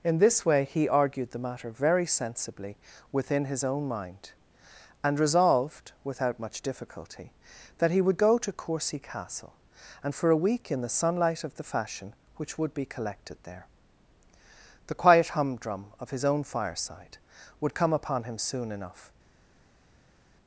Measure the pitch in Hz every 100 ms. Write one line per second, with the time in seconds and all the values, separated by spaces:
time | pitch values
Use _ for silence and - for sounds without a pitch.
0 | 170 165 208 226 170 143 139 160 151 143
1 | 143 135 120 123 123 123 120 113 147 180
2 | 175 - 117 117 - - 98 104 - -
3 | - 139 131 143 139 135 135 139 143 110
4 | 92 101 - - _ _ - - - _
5 | 143 147 151 170 180 131 143 - - _
6 | 139 131 127 113 113 - 135 131 117 -
7 | 80 - - _ - - - _ 165 185
8 | 185 180 214 233 - - - 160 - 143
9 | - 113 90 - - _ _ - - -
10 | 143 - 165 160 185 240 - 131 120 -
11 | 165 175 170 160 147 - - 127 107 -
12 | 98 - _ - 151 - 156 147 135 -
13 | 107 95 - - - 90 - _ _ _
14 | _ _ _ _ - - - - - -
15 | 180 170 160 156 139 120 113 98 101 -
16 | 123 131 139 147 139 123 98 82 - 90
17 | 90 - _ - - _ 151 - 170 156
18 | - 131 117 113 - 131 113 101 92 -
19 | - _ _ _ _ _ _ _ _ _
20 | _ _ _ _